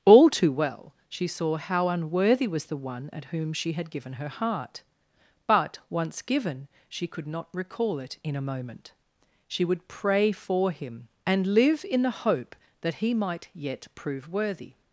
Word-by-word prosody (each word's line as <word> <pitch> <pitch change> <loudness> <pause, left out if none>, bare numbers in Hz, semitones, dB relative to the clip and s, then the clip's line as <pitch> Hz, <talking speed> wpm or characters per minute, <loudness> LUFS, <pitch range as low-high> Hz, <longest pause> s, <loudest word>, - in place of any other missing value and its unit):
All 235 +11 +13
too 170 - +4
well 145 0 -3
she 180 - -3
saw 165 -2 -1
how 180 +3 +1
unworthy 185 - +3
was 160 -6 -3
the 155 - -6
one 130 +1 -8
at 150 -3 -10
whom 160 -2 -4
she 165 +1 -2
had 165 -1 -6
given 140 -4 -8
her 145 +3 -7
heart; 225 +11 -4 0.6
but, - - +4
once 165 -1 -3
given, 175 - -2 0.2
she 175 - -5
could 165 -2 -9
not 165 +2 -7
recall 185 -1 -2
it 130 0 -10
in 150 -2 -3
a 140 - -4
moment. 130 -4 -8 0.6
She 180 - 0
would 180 0 -1
pray 200 +1 +3
for 190 -1 0
him, 120 -7 -11 0.2
and 190 +1 +2
live 295 - +6
in 255 -10 +1
the 255 - +2
hope 210 - -1 0.3
that 165 -2 -2
he 225 +3 0
might 190 -7 -2
yet 145 -6 -7
prove 140 0 -7
worthy. 200 0 -4
170 Hz, 175 wpm, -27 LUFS, 145-200 Hz, 0.6 s, All